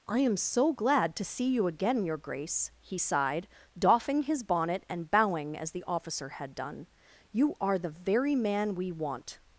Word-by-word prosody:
"I 225 +5 0
am 250 -7 +2
so 260 - +5
glad 245 - +2
to 205 - -4
see 250 +7 +1
you 230 -7 +2
again, 200 +8 0
your 160 -3 -3
Grace," 150 +1 -1
he 185 - -8
sighed, 145 +3 +2 0.3
doffing 275 +9 +4
his 295 -3 -2
bonnet 175 -1 -1
and 170 -3 -7
bowing 170 -8 +2
as 160 0 -5
the 180 - -8
officer 165 -5 -2
had 135 -2 -11
done. - - -9 0.4
"You 280 +7 +2
are 195 -1 +1
the 175 -1 -6
very 210 - 0
man 210 -4 0
we 180 0 -4
want. 155 -4 -7
185 Hz, 180 wpm, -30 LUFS, 165-235 Hz, 0.4 s, so